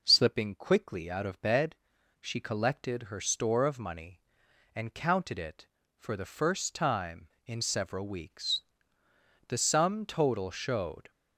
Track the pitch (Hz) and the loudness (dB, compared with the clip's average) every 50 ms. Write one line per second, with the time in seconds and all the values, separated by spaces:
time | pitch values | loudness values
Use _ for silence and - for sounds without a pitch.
0 | _ - - - 127 113 _ 123 110 104 95 _ - - 185 214 - - 107 92 | _ 6 6 6 6 4 _ 0 -4 -4 -6 _ 2 4 4 4 4 -2 -10 -8
1 | 80 82 87 95 101 98 92 _ - 107 117 135 156 160 - _ _ _ _ _ | -6 -6 -4 -4 -4 -6 -8 _ 2 2 4 4 2 0 -6 _ _ _ _ _
2 | _ _ _ _ - - - 120 - - 110 107 107 123 143 _ - 135 120 120 | _ _ _ _ -12 -6 -6 -6 -4 -4 -2 0 2 0 0 _ -6 -6 -4 -6
3 | 117 98 104 95 - - - - 127 110 113 120 135 151 143 123 110 87 82 82 | -6 -8 -10 -4 -2 -2 0 0 2 2 4 4 2 2 0 -4 -8 -8 -8 -10
4 | 80 90 95 _ _ _ _ _ _ _ _ _ _ _ _ 110 110 113 _ - | -12 -16 -18 _ _ _ _ _ _ _ _ _ _ _ _ -6 -6 -6 _ -2
5 | - 165 180 190 175 - 117 92 82 78 - - - _ _ _ _ _ _ _ | 2 2 2 2 2 -4 -6 -6 -6 -8 -10 -14 -20 _ _ _ _ _ _ _
6 | - - 110 95 92 - - - 151 165 190 - - - _ - 170 143 120 101 | -6 -6 -4 -4 -6 -10 -4 0 0 0 0 0 -4 -6 _ 0 0 2 2 0
7 | 90 85 82 82 85 _ _ _ _ - 117 117 110 - - 110 95 - - 95 | -2 -6 -10 -12 -18 _ _ _ _ -8 -6 -4 -2 -2 0 -2 -2 -2 -4 -6
8 | 101 101 101 90 80 85 _ - - - - - _ _ _ _ _ _ _ _ | -4 -4 -6 -6 -8 -10 _ -8 -2 -2 -2 -2 _ _ _ _ _ _ _ _
9 | _ _ _ _ _ _ _ _ _ - 123 120 - - - 156 165 185 208 220 | _ _ _ _ _ _ _ _ _ -6 -2 0 2 4 6 6 4 4 2 -2
10 | 214 - - 165 151 135 117 104 95 92 - - - - 127 107 92 80 - - | -8 -6 0 2 4 4 4 0 -2 -6 -6 -6 -2 -2 0 0 0 -2 -6 -10
11 | - - _ _ _ _ _ | -16 -20 _ _ _ _ _